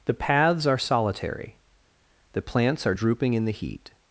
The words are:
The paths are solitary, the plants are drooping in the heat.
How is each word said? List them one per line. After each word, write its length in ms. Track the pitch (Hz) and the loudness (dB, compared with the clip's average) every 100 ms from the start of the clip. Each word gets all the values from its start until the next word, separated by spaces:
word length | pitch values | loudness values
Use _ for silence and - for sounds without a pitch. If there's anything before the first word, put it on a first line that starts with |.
The 80 | - | -4
paths 500 | 120 - 143 160 170 | -4 0 4 4 4
are 140 | 147 131 | 2 0
solitary, 800 | - 123 107 95 - - - - _ _ _ _ _ _ _ | 0 0 0 -2 -6 -8 -12 -16 _ _ _ _ _ _ _
the 80 | 101 | -8
plants 440 | - 120 120 156 107 | -2 0 0 0 -2
are 80 | |
drooping 440 | 92 113 117 127 | 0 0 2 0
in 100 | 117 | 0
the 60 | 110 | -2
heat. 420 | 107 - - - _ _ | -4 -8 -10 -18 _ _